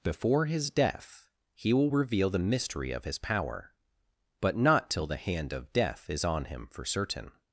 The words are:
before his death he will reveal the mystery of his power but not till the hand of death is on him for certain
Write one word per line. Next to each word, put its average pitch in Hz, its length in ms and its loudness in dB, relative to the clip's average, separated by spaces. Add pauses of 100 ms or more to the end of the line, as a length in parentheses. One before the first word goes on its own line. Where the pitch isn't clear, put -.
before 123 420 2
his 151 240 -2
death - 600 -2 (240)
he 110 200 2
will 139 180 4
reveal 117 400 2
the 92 100 2
mystery 87 520 -2
of 62 140 -6
his - 140 -6
power 90 540 -4 (680)
but 95 140 0
not 131 340 4
till - 180 -2
the 76 100 -4
hand 80 340 -4
of 64 220 -8
death 95 360 0
is 78 140 -4
on 80 220 -2
him 60 260 -10
for 71 140 -12
certain 95 460 -6 (220)